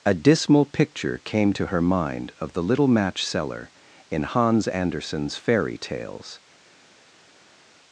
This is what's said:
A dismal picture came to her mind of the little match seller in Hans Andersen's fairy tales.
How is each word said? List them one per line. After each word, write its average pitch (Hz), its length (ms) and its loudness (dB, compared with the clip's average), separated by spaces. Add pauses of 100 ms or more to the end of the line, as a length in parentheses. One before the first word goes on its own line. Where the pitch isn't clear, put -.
A 101 120 2
dismal 147 500 4
picture - 580 -4
came 104 300 2
to 92 140 -2
her 85 160 0
mind 76 580 -2
of 76 140 -8
the 85 80 -2
little 131 260 2
match 104 340 2
seller 64 480 -6 (400)
in 78 120 -2
Hans 113 440 2
Andersen's 78 720 -4
fairy 85 400 0
tales. - 640 -12 (1500)